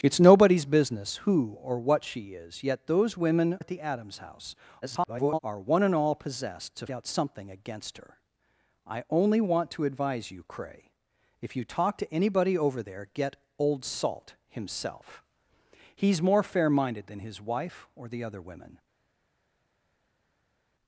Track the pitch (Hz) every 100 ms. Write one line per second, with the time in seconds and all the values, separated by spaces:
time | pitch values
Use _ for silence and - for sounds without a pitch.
0 | 139 - 175 196 208 180 139 151 139 107
1 | 101 - - 185 113 104 131 123 120 147
2 | - 127 98 92 85 - 135 131 - 170
3 | 226 185 165 165 165 180 - 180 151 127
4 | 107 - 82 73 - - - - 135 -
5 | 175 120 143 156 113 104 98 170 202 165
6 | 151 147 151 123 120 85 - - 120 123
7 | - - 143 107 98 95 - 107 - -
8 | - _ _ _ _ _ _ _ - 113
9 | - 160 208 214 208 170 170 - 147 135
10 | 139 123 104 92 - - 85 - _ _
11 | _ _ _ _ 117 131 113 - 180 -
12 | 165 156 208 190 180 180 147 127 101 95
13 | 101 - 139 - _ - 147 139 - -
14 | 135 85 - - _ 127 98 - 117 -
15 | - - _ _ _ _ _ - - -
16 | 196 175 185 208 196 185 156 143 131 107
17 | 101 104 110 98 104 120 170 - - -
18 | 117 120 117 101 87 85 82 - _ _
19 | _ _ _ _ _ _ _ _ _ _
20 | _ _ _ _ _ _ _ _